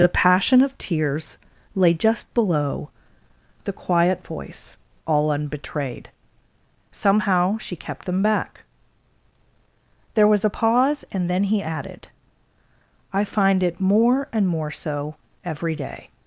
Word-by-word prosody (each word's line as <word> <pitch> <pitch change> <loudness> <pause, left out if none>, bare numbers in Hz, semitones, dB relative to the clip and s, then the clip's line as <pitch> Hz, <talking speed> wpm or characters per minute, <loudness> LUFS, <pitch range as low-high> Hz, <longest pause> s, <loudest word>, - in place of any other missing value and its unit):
The 175 - +7
passion 185 +9 +5
of 275 0 -2
tears 155 -2 -2 0.4
lay 180 -3 +5
just 220 +7 0
below 150 - 0 0.8
the 200 - -3
quiet 180 0 +1
voice 160 - -8 0.3
all 150 -1 +2
unbetrayed. 145 -2 -4 0.8
Somehow 200 0 +2
she 180 - -4
kept 165 - -9
them 185 +1 0
back. 215 0 -1 1.5
There 210 -1 +6
was 210 -1 +3
a 210 - 0
pause, 255 +6 +2
and 180 -3 -2
then 180 +2 +1
he 200 +1 +1
added: 160 -3 -7 1.0
"I 200 +2 +1
find 195 -2 +2
it 175 0 -1
more 230 +8 +3
and 215 -4 +1
more 160 -3 -2
so 150 0 -4 0.3
every 165 -1 -3
day." 65 - -8
180 Hz, 125 wpm, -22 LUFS, 155-210 Hz, 1.5 s, The